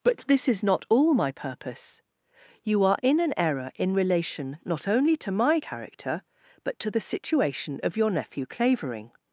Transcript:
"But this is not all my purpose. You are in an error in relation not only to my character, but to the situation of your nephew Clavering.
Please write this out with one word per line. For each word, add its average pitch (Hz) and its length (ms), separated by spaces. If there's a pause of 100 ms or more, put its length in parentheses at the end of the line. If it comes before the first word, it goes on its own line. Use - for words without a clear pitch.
"But - 240
this 277 200
is 226 160
not 196 260
all 294 240
my 160 180
purpose. - 680 (640)
You 208 200
are 190 180
in 285 180
an 339 180
error 139 380
in 185 180
relation 170 720
not 170 220
only 269 300
to - 140
my 254 280
character, 131 680 (400)
but - 180
to 214 100
the 214 100
situation - 840
of 175 140
your 214 140
nephew 143 340
Clavering. 131 680 (220)